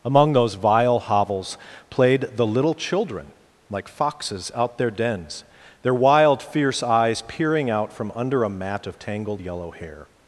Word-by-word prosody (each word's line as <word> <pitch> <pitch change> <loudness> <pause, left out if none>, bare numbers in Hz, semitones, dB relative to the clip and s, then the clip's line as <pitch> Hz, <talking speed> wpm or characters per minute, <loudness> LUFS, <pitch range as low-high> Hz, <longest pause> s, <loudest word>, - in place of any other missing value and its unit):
Among 140 +4 +5
those 120 -5 +3
vile 115 +4 +4
hovels 100 -4 -1 0.3
played 130 +1 +2
the 120 - +3
little 130 +9 +1
children 180 +7 -4 0.4
like - - -7
foxes 145 - -5
out 120 0 -2
their 120 -2 -1
dens, 105 -8 -5 0.4
their 125 - +1
wild, 140 +3 +5
fierce 135 -5 -1
eyes 115 -1 +2
peering 155 +1 -1
out 105 -1 -2
from 115 -4 -8
under 125 +1 -1
a 110 - -1
mat 100 +1 -7
of 95 - -12
tangled 105 -2 -7
yellow 90 -2 -10
hair. 75 -3 -16
115 Hz, 160 wpm, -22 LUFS, 100-135 Hz, 0.4 s, Among